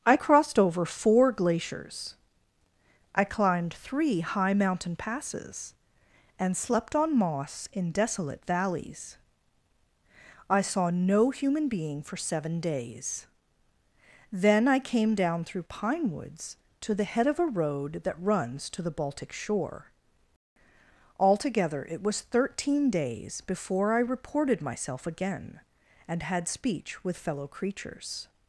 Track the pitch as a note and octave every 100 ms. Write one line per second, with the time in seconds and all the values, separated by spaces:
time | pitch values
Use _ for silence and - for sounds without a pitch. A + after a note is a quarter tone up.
0 | - F4 - D4 D#4 - F#3+ E3+ E3 -
1 | A3 A3+ C4 G#3 F3 E3 - - - -
2 | - - _ _ _ _ _ _ _ _
3 | _ - G3+ - G3 F3 E3+ - - C4+
4 | D#4+ F3+ D#3+ G3+ F#3+ G3+ G3 F#3 F3 E3+
5 | - A#3+ - - - - - _ _ _
6 | _ _ _ - F#3 F#3 - A#3 - D4+
7 | D#4+ C4+ F3+ C#3 C#3 - - G3 F3 F3
8 | A#3 - D3+ - - F3 F#3+ E3+ - D3
9 | - - _ _ _ _ _ _ _ _
10 | _ - - - - G3 F#3+ G3+ F3 F3
11 | F#3 G#3 B3 - C#4 D4 D4+ G3+ D#3 D3
12 | - F3+ - D#3+ D#3 E3 E3 C#3 A#2 G#2+
13 | - - - _ _ _ _ _ _ _
14 | _ - _ F#3 G#3 G#3 B3 C4 C4 A#3+
15 | A3 G#3 F3 E3+ E3 F#3+ D#3+ - G#3+ E4
16 | C4+ C#3+ - D#3 - - _ _ - G#3
17 | G3+ A#3 C4 D4 E4+ G3 D3+ C#3+ C#3+ E3
18 | F3+ D#3 F#3 G3+ A#2+ C3+ - - E3+ D3+
19 | C#3+ - - - - G#3 D3+ - - _
20 | _ _ _ _ _ _ _ _ _ _
21 | _ - G3 G#3 C#4+ A3+ E3+ D3 - E3
22 | G3+ G#3 - B3 C4+ - C#4+ C#4+ C#4 F#3
23 | C3 A#2 - - - F#3 - F#3+ G3+ A#3
24 | B3 B3+ - D4 C#4+ G#3+ D3 - - B2+
25 | F3 D#3+ F#3+ E3+ - - _ _ _ _
26 | - E3+ D#3 F3+ E3+ - C4 F3 - -
27 | F#3 F3 - C#3+ C#3+ - F#3+ - - -
28 | - - - _